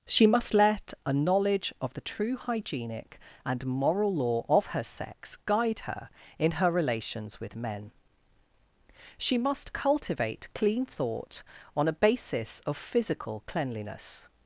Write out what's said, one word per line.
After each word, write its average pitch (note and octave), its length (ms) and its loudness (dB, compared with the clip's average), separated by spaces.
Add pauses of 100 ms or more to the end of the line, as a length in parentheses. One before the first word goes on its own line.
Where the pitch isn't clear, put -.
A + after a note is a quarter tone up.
She - 200 6
must A#3 260 4
let G#3 400 2 (120)
a C#3 80 0
knowledge F#3+ 680 2
of - 140 -6
the - 80 -10
true A#3 340 -4
hygienic B2+ 840 -6 (260)
and C3 220 -4
moral E3+ 480 2
law A#2+ 340 0
of E3+ 180 4
her C#3+ 160 -2
sex - 640 -6
guide A3+ 340 0
her - 300 -8 (300)
in D#3+ 140 2
her F3 180 2
relations A#2 720 -2
with G#2+ 140 -10
men. G#2+ 360 -6 (1300)
She - 200 2
must C#4 360 0
cultivate D#3+ 800 0
clean A3 320 2
thought - 560 -4 (340)
on D3 120 2
a D#3+ 60 2
basis D#3+ 720 0
of D3 120 -2
physical - 680 -2
cleanliness. A2 800 -4 (180)